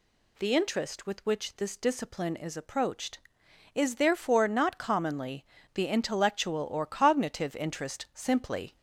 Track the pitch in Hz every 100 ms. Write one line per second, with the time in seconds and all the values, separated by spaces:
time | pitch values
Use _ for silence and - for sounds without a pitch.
0 | _ _ _ _ 208 269 403 190 156 -
1 | - 196 - 214 - - 202 - 240 254
2 | 220 - 175 165 165 156 - 277 226 -
3 | - - _ _ _ - - - 277 233
4 | 302 339 - 233 214 220 320 - - 196
5 | 165 143 131 135 _ - _ - 175 220
6 | 220 208 202 208 185 156 147 151 151 -
7 | 285 302 165 - 151 - 156 - 139 -
8 | - - - 254 254 139 - _